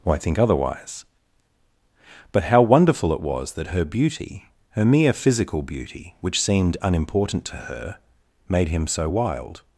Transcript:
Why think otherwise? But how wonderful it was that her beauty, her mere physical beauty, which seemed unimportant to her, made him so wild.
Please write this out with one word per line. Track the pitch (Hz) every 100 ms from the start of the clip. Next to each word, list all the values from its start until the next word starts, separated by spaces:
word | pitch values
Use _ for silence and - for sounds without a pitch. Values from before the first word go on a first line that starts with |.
Why | 87 73
think | 87 80
otherwise? | 117 76 67 69 - - - _ _ _ _ _ _ _ _ _ - - -
But | 101
how | 85 120
wonderful | 117 135 175 - 87
it | 76
was | 76 65 65
that | - 78
her | 90
beauty, | 78 107 160 - - 95 _ _ _
her | -
mere | 110 143 151
physical | - 135 117 101 80
beauty, | 69 69 60 - 82 _
which | 92 -
seemed | - 98 90 82
unimportant | 98 87 78 101 101 95
to | - -
her, | - - - - _ _ _ _ -
made | 90 85
him | 82 78
so | - 80
wild. | 98 120 64 57 - _